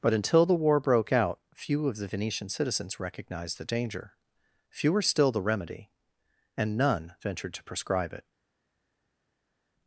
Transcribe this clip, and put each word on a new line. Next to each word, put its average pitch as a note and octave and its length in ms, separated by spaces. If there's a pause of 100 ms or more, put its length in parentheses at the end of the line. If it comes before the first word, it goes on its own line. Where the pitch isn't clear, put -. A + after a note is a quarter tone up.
But A#2 120
until D#3+ 320
the F3+ 100
war D3+ 240
broke B2+ 340
out, G#2+ 260 (140)
few D3+ 340
of A2 100
the G#2 100
Venetian G2+ 420
citizens - 500
recognized F2 580
the F#2+ 80
danger, A#2 480 (560)
fewer F3+ 320
still C#3 300
the A2+ 100
remedy, F#2+ 500 (680)
and A2 180
none G#2+ 460
ventured F#2+ 320
to - 100
prescribe F2+ 480
it. - 140 (1600)